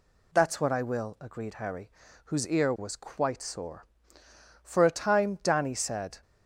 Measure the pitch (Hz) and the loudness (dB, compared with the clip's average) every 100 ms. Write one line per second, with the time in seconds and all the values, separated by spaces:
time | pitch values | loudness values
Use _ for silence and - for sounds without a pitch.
0 | _ _ _ 175 160 - 143 127 123 120 | _ _ _ 2 2 2 0 0 -2 -4
1 | 107 - 123 - 110 - 107 90 104 _ | -4 -10 -14 -8 -10 -6 -8 -8 -12 _
2 | - - - 151 113 160 143 113 101 - | -20 -20 -6 -4 0 2 2 0 -6 -12
3 | - - 139 123 - - 87 78 - _ | -14 -2 -2 -2 -10 -8 -8 -10 -20 _
4 | _ - - - - - - 185 170 - | _ -20 -20 -20 -20 -20 -4 4 4 4
5 | 214 208 202 196 185 151 139 123 - 110 | 2 2 2 -2 2 2 0 -4 -4 -4
6 | 95 - _ _ | -6 -10 _ _